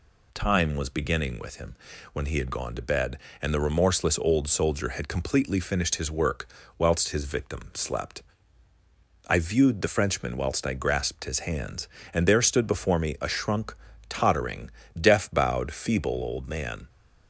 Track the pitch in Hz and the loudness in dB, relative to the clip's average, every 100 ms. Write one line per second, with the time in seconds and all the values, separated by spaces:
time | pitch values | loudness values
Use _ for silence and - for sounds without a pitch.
0 | _ _ _ - 107 98 80 71 65 78 | _ _ _ -4 2 4 2 0 -2 -4
1 | 76 80 69 57 - - - - - - | -2 -2 -2 -6 -12 -12 -14 -14 -18 -20
2 | - - 71 76 64 64 62 60 62 71 | -10 -6 -2 -2 -2 -4 -6 -6 -2 0
3 | 64 64 - - 71 76 73 78 92 90 | 0 -6 -16 -6 -2 0 2 4 4 4
4 | 80 - 82 80 73 - 78 71 67 - | 0 0 2 2 2 0 0 0 -4 -6
5 | - 92 - 139 - 95 - 92 85 - | -4 -4 0 0 2 -2 0 -2 0 -2
6 | 80 78 76 - - - - - 85 82 | -4 0 0 0 -12 -18 -20 2 4 4
7 | - 78 69 65 - - - - - 58 | 0 -4 -2 -6 -6 -12 -10 -8 -4 -4
8 | - - - _ _ _ _ _ _ _ | -6 -14 -20 _ _ _ _ _ _ _
9 | _ _ - 90 82 113 135 104 82 - | _ _ -2 0 2 4 4 4 -2 2
10 | 101 - 60 62 67 65 67 65 69 71 | 0 0 -6 -2 -2 -2 -6 -2 0 0
11 | - - - - - 78 50 - - - | -2 -6 -6 -6 -4 -4 -4 -10 -12 -18
12 | - 85 87 110 120 127 107 98 - 85 | -4 2 6 6 6 2 2 0 2 2
13 | 80 73 - - - 107 110 - - - | 0 -4 -4 -4 -2 -2 -4 -12 -20 -20
14 | - - 110 80 62 50 - - - - | -12 2 4 4 -2 -8 -12 -16 -14 4
15 | 92 104 - 78 64 62 64 - - 107 | 6 6 4 2 2 0 -4 -6 0 0
16 | 65 62 60 64 65 78 64 52 - _ | 0 -2 -4 -6 -6 -6 -6 -10 -14 _
17 | _ _ | _ _